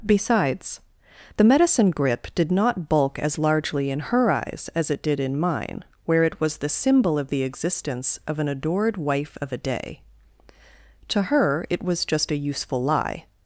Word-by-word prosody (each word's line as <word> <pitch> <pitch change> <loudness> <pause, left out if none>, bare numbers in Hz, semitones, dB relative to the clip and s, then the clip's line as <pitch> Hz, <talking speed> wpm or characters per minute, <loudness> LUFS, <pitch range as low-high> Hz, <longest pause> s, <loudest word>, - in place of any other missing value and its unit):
Besides, 215 +2 +1 0.6
the 210 - +6
medicine 255 - +6
grip 135 -6 -1
did 170 -1 +1
not 190 -4 +1
bulk 140 -3 +2
as 150 0 -2
largely 155 -2 0
in 135 +1 -3
her 240 +7 +2
eyes 150 - -4
as 165 -2 -1
it 145 - -2
did 150 -2 -1
in 135 +1 -2
mine, 175 0 -3 0.2
where 165 0 +4
it 165 - -1
was 155 -1 0
the 145 - -4
symbol 255 - +3
of 140 -2 -4
the 140 -2 -1
existence 135 -1 -3
of 155 0 -4
an 150 - 0
adored 175 +10 -1
wife 145 -2 -3
of 140 -1 -6
a 125 - -4
day. - - -6 1.1
To 205 - +2
her 195 - +2
it 175 - -2
was 180 -2 0
just 155 0 0
a 150 - 0
useful 145 -2 -3
lie.... 150 +4 -1
155 Hz, 180 wpm, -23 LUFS, 145-185 Hz, 1.1 s, the